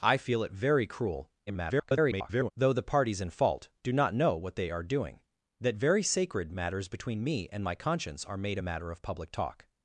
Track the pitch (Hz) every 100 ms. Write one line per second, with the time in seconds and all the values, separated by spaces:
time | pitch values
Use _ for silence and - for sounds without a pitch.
0 | 110 131 - 117 104 95 131 147 104 -
1 | 113 73 69 _ - 95 85 131 - 135
2 | 151 98 - 113 120 - 131 123 - 147
3 | 120 95 90 - 123 69 - _ 123 131
4 | 127 107 160 85 92 - 87 85 87 139
5 | 85 55 _ _ _ _ 120 107 139 202
6 | 180 185 185 104 82 90 87 95 92 -
7 | - 107 127 139 82 104 95 87 151 165
8 | 87 71 - 98 101 98 90 82 85 82
9 | - - - - 73 - - _